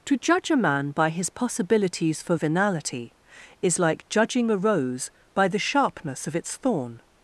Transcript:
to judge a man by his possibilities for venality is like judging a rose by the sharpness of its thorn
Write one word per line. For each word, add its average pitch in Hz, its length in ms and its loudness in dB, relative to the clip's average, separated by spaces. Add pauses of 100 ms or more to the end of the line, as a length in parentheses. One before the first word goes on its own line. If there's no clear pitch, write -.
to 285 120 0
judge 349 340 0
a 311 60 4
man 143 340 2
by 160 180 2
his 170 200 -4
possibilities 196 920 0
for 175 140 0
venality 160 800 -2 (480)
is 180 180 0
like 165 300 0
judging 226 400 2
a 214 80 2
rose 151 540 -2 (220)
by 190 140 4
the 185 120 0
sharpness 175 680 -2
of 151 100 -8
its - 220 -6
thorn 127 440 -2 (220)